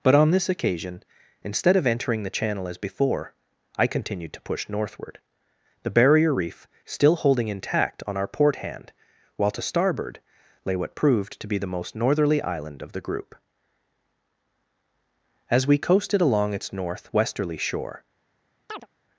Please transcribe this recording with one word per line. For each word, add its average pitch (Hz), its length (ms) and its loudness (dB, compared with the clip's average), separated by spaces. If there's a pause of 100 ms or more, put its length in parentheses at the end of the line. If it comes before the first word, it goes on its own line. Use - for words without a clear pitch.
But 131 120 6
on 151 160 6
this 185 180 0
occasion, 90 540 -4 (400)
instead 135 320 0
of 165 100 2
entering 117 380 0
the 98 60 -4
channel 101 380 -4
as 90 100 -8
before, 98 560 -4 (440)
I 117 100 2
continued 90 460 -6
to - 80 -18
push - 280 -6
northward, 104 500 -8 (640)
the 107 80 -2
barrier 147 420 6
reef 90 360 -4 (180)
still 151 320 4
holding 123 320 2
intact - 580 -4
on 98 100 -4
our 98 100 -2
port 147 300 2
hand 73 340 -12 (440)
while 104 160 0
to - 100 -10
starboard 143 580 -2 (460)
lay 95 100 0
what 87 200 -4
proved 117 440 0
to - 80 -8
be 101 100 -2
the 95 100 -2
most 90 280 -6
northerly 147 460 2
island 76 400 -6
of 76 120 -12
the 95 80 -6
group. - 340 -6 (2250)
As 131 140 2
we 143 120 6
coasted 190 440 2
along 104 320 2
its - 180 -8
north 90 420 -6
westerly 104 440 0
shore 64 460 -6 (1160)